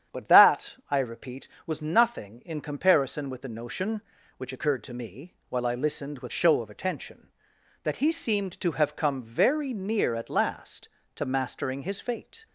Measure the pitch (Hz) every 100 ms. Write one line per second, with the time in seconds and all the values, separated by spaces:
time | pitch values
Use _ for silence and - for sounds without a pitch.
0 | _ 127 113 185 196 147 - - _ 139
1 | 117 117 131 127 - - - 151 151 190
2 | 240 - 101 117 180 156 151 147 185 160
3 | 135 - 139 127 127 110 117 - 196 220
4 | _ _ _ _ 127 131 151 135 - 120
5 | 113 98 175 _ _ 123 120 123 147 -
6 | 143 139 123 - 175 139 104 104 185 160
7 | - - _ _ _ _ _ _ 151 -
8 | 302 311 - 202 196 - 180 156 147 -
9 | 151 135 113 117 214 302 277 220 190 226
10 | 139 113 - 160 196 90 - - - _
11 | _ - 131 135 127 - 135 131 104 196
12 | - 226 - - -